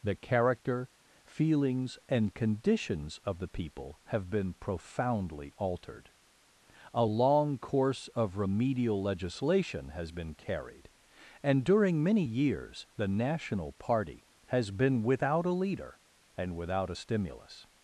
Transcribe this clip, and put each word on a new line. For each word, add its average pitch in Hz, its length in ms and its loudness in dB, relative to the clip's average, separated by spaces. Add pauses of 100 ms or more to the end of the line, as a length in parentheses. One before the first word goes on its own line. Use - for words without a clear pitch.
The 98 120 -2
character, 123 720 0 (360)
feelings, 139 720 0 (120)
and 110 240 2
conditions 107 880 -2
of 95 140 -4
the 90 100 -8
people 73 580 -10
have 98 240 -6
been 95 260 -2
profoundly 92 1000 -4
altered. 95 520 -6 (840)
A 120 120 4
long 139 540 4
course 135 520 0
of 101 280 -2
remedial 107 640 2
legislation 95 880 -2
has 82 220 -8
been 82 220 -8
carried, - 560 -8 (540)
and 139 200 2
during 185 380 4
many 196 220 4
years 113 640 0 (100)
the 104 120 0
national 104 640 -2
party 107 500 -2 (240)
has 117 240 0
been 127 320 2
without 139 420 2
a 180 60 0
leader 180 480 -4 (380)
and 90 180 -4
without 90 340 -2
a 87 60 -4
stimulus. 87 720 -6 (180)